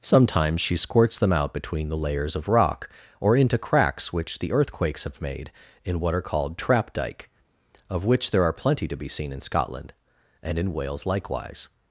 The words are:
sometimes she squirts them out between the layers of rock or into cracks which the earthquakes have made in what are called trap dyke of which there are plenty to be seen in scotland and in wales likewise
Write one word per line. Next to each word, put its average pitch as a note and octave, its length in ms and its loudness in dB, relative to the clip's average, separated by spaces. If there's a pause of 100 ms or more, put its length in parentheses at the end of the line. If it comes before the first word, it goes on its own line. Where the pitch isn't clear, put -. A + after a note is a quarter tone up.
sometimes E2 600 4
she - 160 0
squirts - 400 2
them G2+ 140 2
out D2+ 220 2
between D#2 360 -4
the D#2 80 -4
layers D2 380 -2
of D#2+ 120 -4
rock G2 420 2 (300)
or G#2+ 160 4
into B2+ 220 4
cracks - 540 0
which E2 280 -4
the D#2+ 120 -4
earthquakes F2+ 520 -2
have - 180 -8
made C#2 300 -8 (340)
in F2 140 -2
what E2 160 0
are F2+ 60 0
called D2+ 360 -4
trap A#2 360 0
dyke - 360 -6 (600)
of F2+ 160 -4
which B2 260 2
there F#2+ 120 4
are E2 100 2
plenty - 340 -2
to D2+ 100 -6
be D2 100 -8
seen D2 240 -6
in C#2 100 -8
scotland - 520 -4 (480)
and E2 160 -2
in F#2 160 -2
wales C#2 320 -6
likewise C#2+ 600 -4 (240)